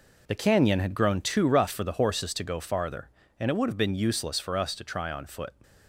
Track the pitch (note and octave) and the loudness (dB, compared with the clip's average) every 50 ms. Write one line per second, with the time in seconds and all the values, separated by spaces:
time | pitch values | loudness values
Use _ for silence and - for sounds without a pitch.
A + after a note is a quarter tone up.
0 | _ _ _ _ _ - A2+ - - G3+ A3 G3+ C#3 G#2+ G2 F#2 F#2+ G2 F#2+ - | _ _ _ _ _ -8 -6 0 2 4 6 6 6 6 6 4 2 0 2 2
1 | A2 G#2 G2 F#2 - - - G#3+ F#3 C3+ C3 C#3 G#2 - - - G2 F2+ F2 - | 4 4 4 2 -2 0 2 2 4 4 4 4 2 2 -2 -6 -6 -4 0 0
2 | B2+ A2 G2 - - F2 - - F2 D#2 F2 E2 - - G2+ F#2 F2 E2 - - | 0 2 2 -2 -6 -6 -6 -6 -4 -4 -6 -6 -4 -4 -2 -2 -2 -4 -6 -10
3 | - - _ _ _ _ _ _ A2+ A#2+ D3+ G#3 C4 B3 G#2+ G2 A2 G2 F#2+ F#2+ | -12 -16 _ _ _ _ _ _ -2 -2 0 0 -2 -2 0 0 0 0 0 0
4 | G#2 A2+ A2+ - - D#2+ D2 - - - F2+ F#2+ F#2 - - - - - - F#2 | 0 0 0 -2 -4 -4 -6 -6 -4 -2 -2 -2 -2 -2 -6 -10 -12 -8 -8 -6
5 | E2+ E2 D2+ C#2+ C#2 - - - D2+ - _ _ - _ _ _ _ | -6 -6 -6 -8 -10 -12 -10 -10 -10 -10 _ _ -20 _ _ _ _